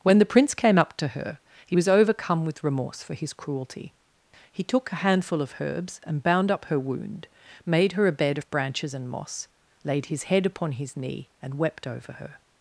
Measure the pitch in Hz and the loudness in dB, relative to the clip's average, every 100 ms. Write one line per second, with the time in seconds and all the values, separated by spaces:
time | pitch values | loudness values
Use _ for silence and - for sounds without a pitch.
0 | 190 208 202 240 294 - 226 190 156 - | 8 6 8 6 6 2 4 6 4 -2
1 | 143 139 - 151 _ - - 175 175 190 | -6 -6 -8 -10 _ -20 0 2 4 6
2 | 214 220 - 170 160 - 151 135 120 - | 4 2 0 0 0 -2 -2 -2 -4 -10
3 | - 147 156 - - 139 127 - - _ | -12 -8 -8 -10 -8 -8 -8 -14 -16 _
4 | _ _ _ - _ - 185 254 - 165 | _ _ _ -20 _ -10 -2 -2 -2 -2
5 | 190 185 - 160 139 - 147 165 180 - | 2 2 0 -4 -4 -6 -6 -6 -8 -12
6 | - 151 170 180 202 196 - 147 135 127 | -6 -2 2 2 2 -2 -2 -2 -2 -6
7 | 101 107 - _ - - - 165 190 185 | -8 -12 -16 _ -20 -12 0 2 2 2
8 | 196 147 147 143 - 147 135 131 151 135 | 0 2 0 0 -4 -4 -2 -4 -6 -8
9 | 123 131 - - - _ _ _ 151 143 | -8 -10 -10 -12 -14 _ _ _ -2 -2
10 | - 147 - 190 190 - 160 123 139 - | -2 -8 0 2 2 -4 -6 -6 -8 -8
11 | 131 139 - _ 135 139 156 - 131 120 | -8 -8 -12 _ -10 -2 -4 -4 -10 -10
12 | - - - - _ _ | -12 -16 -16 -18 _ _